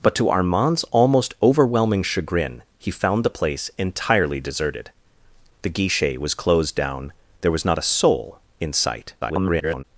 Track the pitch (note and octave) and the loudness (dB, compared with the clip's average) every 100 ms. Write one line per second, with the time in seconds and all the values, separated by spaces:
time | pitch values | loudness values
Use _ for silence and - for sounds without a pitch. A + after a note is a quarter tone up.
0 | A2 - A2+ F#2 F2+ F2+ C#3 E3 - A#2 | 2 2 2 2 2 2 0 -2 0 4
1 | B2+ C3+ - - A#2 C#3+ C3 A#2 A2+ G2 | 4 4 0 2 4 4 2 2 2 0
2 | F2+ - D#2 F2 C#2 A#1+ - _ - F2 | -2 -4 -2 -2 -2 -8 -20 _ -8 -2
3 | G2 G#2 A#2 - D#2+ C#2 - - F#2+ - | 0 2 -2 -2 -4 -4 -10 -4 -4 -4
4 | - A2 D#2 C#2+ C2+ C#2 D2+ B1 - _ | 0 2 2 -2 -6 -4 -4 -4 -16 _
5 | _ _ - - _ _ G2 E2 F#2+ - | _ _ -20 -20 _ _ -6 -2 -2 0
6 | D2 C2 D2 - - E2 D#2 - C#2 C2+ | -2 -2 -6 -2 2 2 2 -2 -4 -6
7 | C#2 - _ _ F2+ D#2+ F#2 E2 - - | -12 -16 _ _ -2 0 0 0 -2 2
8 | E3+ D2 G#1 - _ _ D#2 C#2 - A#1+ | 2 2 -4 -18 _ _ -6 -2 -2 -4
9 | - - A1+ - F#2+ E2 D#2 C#2 C2+ | -14 -8 -4 -2 0 0 -2 -6 -10